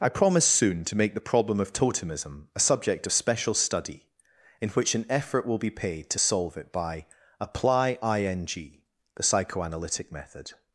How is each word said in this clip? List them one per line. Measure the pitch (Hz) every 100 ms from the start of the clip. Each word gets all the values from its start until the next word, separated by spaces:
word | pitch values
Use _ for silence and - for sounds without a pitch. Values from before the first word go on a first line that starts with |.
I | 131
promise | - 196 175 -
soon | - 107 85
to | 82
make | 104 107
the | 104
problem | - 120 107 101
of | 98
totemism | - 131 - 85 78 73 73 -
a | -
subject | - 127 - 90
of | 98
special | - - 113 - 104
study | - 90 - 69 _ _ _ _ _ _
in | 110
which | 127 -
an | 117 113
effort | 135 - 131
will | 120 113
be | 110
paid | - 101 80 -
to | -
solve | - 98 85 80
it | 71
by | 92 82 82 - _ _ _
apply | 104 - 127 127 131 123
ing | 113 107 98 92 85 - 73 - _ _ _
the | -
psychoanalytic | - 101 92 95 82 82 82 - -
method. | 78 - 69 - - _